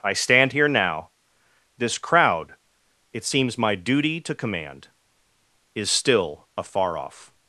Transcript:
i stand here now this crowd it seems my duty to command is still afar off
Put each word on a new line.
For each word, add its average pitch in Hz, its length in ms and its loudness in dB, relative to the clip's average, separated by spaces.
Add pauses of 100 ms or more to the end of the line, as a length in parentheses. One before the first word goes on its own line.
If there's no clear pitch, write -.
i 98 100 0
stand 127 400 4
here 147 160 2
now 92 420 0 (680)
this 117 200 -4
crowd 101 560 2 (580)
it 117 140 -10
seems 127 320 0
my 110 180 2
duty 147 460 -2
to 151 140 -6
command 78 540 -8 (880)
is 107 140 -4
still 90 680 0
afar 90 420 -2
off - 340 -14 (160)